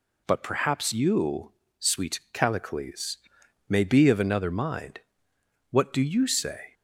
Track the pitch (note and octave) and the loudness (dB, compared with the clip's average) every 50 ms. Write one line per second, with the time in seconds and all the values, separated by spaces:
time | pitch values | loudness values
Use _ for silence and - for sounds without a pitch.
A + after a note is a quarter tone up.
0 | _ _ _ _ _ - F#2+ - - - - - - D3+ D3 - - - A2+ A2 | _ _ _ _ _ -2 -2 -2 -2 -8 -6 -2 -2 -2 -2 -2 -4 -4 -2 0
1 | C3 F3 A3 - E2+ D2 C#2+ - - - _ _ _ _ _ _ - - - - | 0 2 2 2 0 0 -2 -6 -8 -12 _ _ _ _ _ _ -2 -2 0 0
2 | F#2+ D#2+ - - _ _ - - C#3 A#2 A2+ F#2+ - - - D2 C#2 C2 - - | -4 -6 -6 -10 _ _ -2 0 0 0 0 -4 -6 -6 -8 -8 -8 -8 -10 -10
3 | - - - _ _ _ _ _ _ _ _ _ _ _ G2 G2+ G2+ F#2 B2 C3+ | -10 -10 -10 _ _ _ _ _ _ _ _ _ _ _ 2 2 2 6 6 6
4 | D#3 C#3+ A2+ G2 G2+ G2 G#2 G2+ F#2 F2 F2 G2 C3+ D#3+ C3 - D2+ C#2+ _ - | 8 8 6 4 2 0 0 0 0 -2 -2 -2 -4 -4 -6 -8 -10 -12 _ -20
5 | _ _ _ _ _ _ _ _ _ _ _ _ _ _ - B2+ C#3 C3+ - C#3 | _ _ _ _ _ _ _ _ _ _ _ _ _ _ 2 2 2 2 0 -2
6 | C3+ D3 F3 A#3+ C4 B3 - - - C#2+ - - - - _ _ | -2 0 0 0 0 0 0 -2 -4 -6 -10 -10 -16 -20 _ _